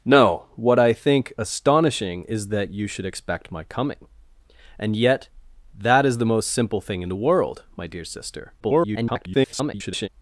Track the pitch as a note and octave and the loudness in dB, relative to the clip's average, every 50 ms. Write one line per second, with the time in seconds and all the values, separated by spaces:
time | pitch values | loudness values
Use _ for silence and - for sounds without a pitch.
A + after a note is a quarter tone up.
0 | _ A#2+ C3+ C#3 B2 G2 E2+ - - _ - - A2+ A#2+ A#2+ B2 A#2+ A#2+ A2+ - | _ 6 6 8 8 6 2 -2 -8 _ -14 -2 2 2 4 6 6 4 2 2
1 | - D3 C#3+ C#3 B2+ - - - G#2+ - - - _ C#3+ C#3+ D#3 E3 D3+ - - | 2 2 2 2 0 -4 -8 -8 -8 -8 -8 -2 _ 4 4 4 4 2 0 -2
2 | G#2+ F#2 F2 F2+ - - A2+ A2 G#2 G2 G#2+ G#2 G2+ D#2 F#2 G2+ G#2 G2+ - - | -6 -6 -6 -8 -8 -6 -8 -8 -4 -4 -4 -4 -4 -4 -6 -6 -6 -6 -6 -8
3 | F#2+ F#2+ - - _ - F2 E2 - - F#2 D#2+ D#2 _ - - C3 C#3+ - - | -8 -8 -10 -10 _ -6 -6 -6 -6 -12 -14 -14 -12 _ -6 -4 -4 -4 -6 -10
4 | - _ - - - _ _ - _ _ _ - - - - - G#2+ A2 G#2+ G#2+ | -18 _ -20 -20 -20 _ _ -20 _ _ _ -20 -20 -20 -14 -6 -4 -4 0 2
5 | A#2 B2 C3+ C#3 - _ _ - - - - - - - - G#2 G2 A#2 B2 C3+ | 2 2 2 2 -2 _ _ -20 -20 -20 -20 -20 -20 -20 -20 -6 2 4 4 6
6 | C#3 C3+ A#2+ A#2 A#2 A2+ A2+ A2 G#2+ - - B2+ A#2 G#2 A2+ G2 - - G2+ F2+ | 4 2 2 2 0 2 2 0 0 -2 -2 -2 -2 0 -2 -4 -4 -4 -6 -6
7 | F2 F2+ F#2 G2 A2 D3 F3+ F3+ G#2+ C2 - - - - - - F2 D#2+ - F2 | -4 -6 -6 -2 0 0 2 2 0 -2 -6 -12 -18 -18 -14 -12 -12 -12 -12 -12
8 | E2 - - - - - - - - - - _ - A2 C3+ D#3+ E3+ - G#2+ A2 | -14 -14 -14 -14 -14 -14 -14 -14 -16 -16 -20 _ -2 2 2 2 2 0 -2 -4
9 | A#2 A#2 A#2+ - - F#3 - C#3 C3+ - - - C3+ D3 - G2+ - - - - | -2 -4 -4 -6 -6 -2 0 0 0 0 0 -4 -4 -4 -4 -8 -10 -8 -8 -8
10 | A2 F#2+ _ - | -8 -8 _ -14